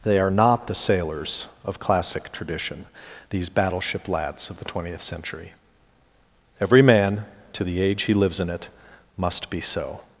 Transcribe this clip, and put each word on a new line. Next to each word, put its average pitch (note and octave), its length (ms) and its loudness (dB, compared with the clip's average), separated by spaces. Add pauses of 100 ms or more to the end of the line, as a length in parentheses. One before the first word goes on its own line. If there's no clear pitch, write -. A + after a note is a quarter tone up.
They G#2 140 2
are F#2+ 140 2
not A#2 360 4
the G2 80 -4
sailors D#2 720 -2 (160)
of G2 160 -8
classic - 520 -2
tradition, D#2+ 540 -8 (440)
these F2+ 200 -4
battleship F#2 580 -2
lads D#2 420 -4
of G2 80 -14
the - 80 -16
twentieth F2 380 -8
century. E2 500 -10 (1040)
Every A#2 220 8
man G#2+ 440 6 (280)
to - 100 -6
the F2+ 180 -2
age G2 220 0
he A2 100 0
lives G2 260 2
in F2 100 -2
it F2 200 -10 (480)
must F2+ 320 -4
be F2 120 -6
so. C#2+ 400 -6 (180)